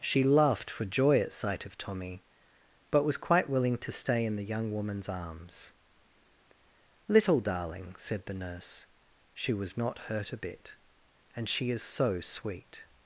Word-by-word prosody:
She 135 - +4
laughed 140 -3 +5
for - - -5
joy 130 +8 +5
at - - -3
sight - - 0
of - - -14
Tommy, 95 -1 -8 0.7
but 145 -1 +5
was 150 -1 +1
quite 170 -3 +3
willing 125 -2 +2
to 120 - -6
stay 120 -3 +1
in 110 -1 -1
the 100 - -4
young 110 +1 -3
woman's 105 -2 -4
arms. 85 -2 -7 1.4
"Little 210 -8 +7
darling!" 90 -2 -5
said 105 -4 -2
the 100 - -7
nurse. 90 -2 -7 0.5
"She 125 - -1
was 100 -2 -5
not 120 0 -2
hurt 105 -2 -5
a - - -5
bit; - - -10 0.6
and 115 -2 -5
she 125 +4 +2
is 120 -3 0
so 90 - +2
sweet!" 85 - -4
110 Hz, 160 wpm, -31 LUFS, 95-130 Hz, 1.4 s, Little